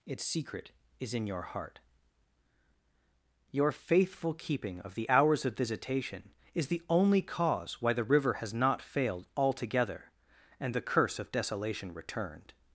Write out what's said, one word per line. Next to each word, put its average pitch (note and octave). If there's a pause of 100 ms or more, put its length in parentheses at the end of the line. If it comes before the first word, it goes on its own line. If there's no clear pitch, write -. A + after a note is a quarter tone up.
Its C3
secret - (280)
is A#2+
in A2+
your F#2
heart, - (1700)
your C#3+
faithful F3
keeping G#2+
of F#2+
the A2+
hours C#3+
of A#2
visitation A#2+ (240)
is D#3+
the E3+
only G3
cause D3
why A#2
the A2+
river C3+
has G#2
not B2+
failed G#2 (100)
altogether B2 (480)
and B2+
the A#2
curse -
of G#2
desolation G#2
returned. E2 (220)